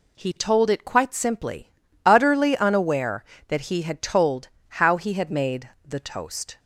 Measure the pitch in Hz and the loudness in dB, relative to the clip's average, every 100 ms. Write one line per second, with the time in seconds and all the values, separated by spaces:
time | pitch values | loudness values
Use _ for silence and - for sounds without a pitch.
0 | _ _ 190 - - 220 220 208 - 247 | _ _ -8 -6 0 2 4 0 2 0
1 | 262 - 240 226 131 80 - _ _ _ | 0 -4 -4 -4 -8 -10 -16 _ _ _
2 | - 220 285 285 285 277 202 202 170 139 | 6 6 6 2 0 0 0 0 0 -2
3 | 123 101 _ - _ 147 - 175 160 151 | -2 -6 _ -20 _ -6 -4 -6 -4 -8
4 | - 196 160 127 - _ _ - 165 175 | -2 2 2 -2 -12 _ _ 0 2 2
5 | 196 196 160 151 135 127 127 _ 143 139 | -2 -6 -4 -2 -2 -6 -12 _ -12 -12
6 | - 98 80 - - - | -10 -12 -10 -12 -14 -16